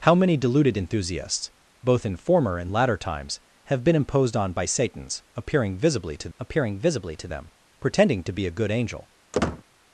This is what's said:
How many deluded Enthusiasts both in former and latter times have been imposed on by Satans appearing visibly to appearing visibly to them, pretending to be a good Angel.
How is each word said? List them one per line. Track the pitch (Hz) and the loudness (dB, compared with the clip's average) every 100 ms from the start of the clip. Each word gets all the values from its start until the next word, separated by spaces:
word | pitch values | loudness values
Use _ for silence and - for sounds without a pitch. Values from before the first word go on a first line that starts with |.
How | - | 6
many | 180 185 | 6 6
deluded | 156 120 139 139 104 | 4 4 4 4 2
Enthusiasts | 90 110 87 82 67 - - _ _ _ | -2 -2 -2 -6 -6 -8 -8 _ _ _
both | 123 123 113 | 0 2 0
in | |
former | 90 - 175 117 87 | -6 2 2 4 -2
and | 90 | -2
latter | 104 127 98 | 0 2 0
times | - 76 71 - _ _ | -4 -6 -8 -12 _ _
have | - 135 | -4 0
been | 120 | 2
imposed | 165 127 139 127 | 2 2 2 2
on | 113 98 | 0 -2
by | 90 | -2
Satans | 90 - 120 - 65 - _ | -2 0 -2 -4 -10 -12 _
appearing | - - 151 104 92 | -14 -2 0 0 0
visibly | 156 123 82 73 | 0 0 -6 -8
to | 87 - | -12 -12
appearing | - 160 117 98 | -4 -2 -2 0
visibly | 165 135 - 78 | -2 -2 -6 -10
to | 90 | -10
them, | 73 67 _ _ _ | -10 -12 _ _ _
pretending | 131 - 202 101 | -2 2 2 2
to | 87 | -4
be | 98 | -4
a | 95 85 | -4 -2
good | 104 | -2
Angel. | 113 113 73 - _ _ - - - _ _ _ | -2 -4 -8 -16 _ _ -4 -4 -6 _ _ _